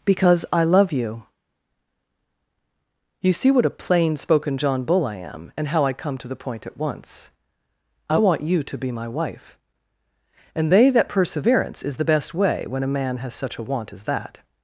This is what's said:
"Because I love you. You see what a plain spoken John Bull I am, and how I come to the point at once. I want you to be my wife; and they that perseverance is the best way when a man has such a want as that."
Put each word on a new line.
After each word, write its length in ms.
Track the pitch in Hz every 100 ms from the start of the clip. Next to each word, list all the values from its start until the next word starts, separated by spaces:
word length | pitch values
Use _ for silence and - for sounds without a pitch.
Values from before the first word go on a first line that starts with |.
"Because 420 | - 185 180 175 -
I 120 | 170
love 280 | 165 185 196
you. 360 | 139 113 113 - _ _ _ _ _ _ _ _ _ _ _ _ _ _ _ _ _ _ _
You 120 | 185
see 180 | 175 262
what 160 | 269 156
a 100 | -
plain 400 | - 175 165 151
spoken 400 | - 156 147 135
John 260 | 143 131
Bull 220 | 120 180
I 120 | 127 101
am, 340 | 87 78 87
and 120 | - 147
how 180 | 160
I 80 | 139
come 240 | 127 151 135
to 100 | 117
the 80 |
point 300 | 131 135 113
at 120 | - -
once. 520 | 151 95 - - - _ _ _ _ _ _ _ -
I 80 | 160
want 240 | 214 160
you 220 | 151 175
to 140 | 139 131
be 120 | 127
my 160 | 120 117
wife; 520 | 127 147 - - _ _ _ _ _ _ _ _ _ _
and 180 | - 160
they 160 | 190 262
that 220 | 247 -
perseverance 720 | 196 180 151 170 240 95 -
is 160 | 147 123
the 100 | 151
best 260 | 156 -
way 300 | 165 190 107 -
when 160 | 131
a 140 | 135 139
man 220 | 131 123
has 160 | 123
such 240 | - 127 -
a 40 |
want 300 | 113 131 117
as 120 | 98
that." 360 | 107 135 - - _ _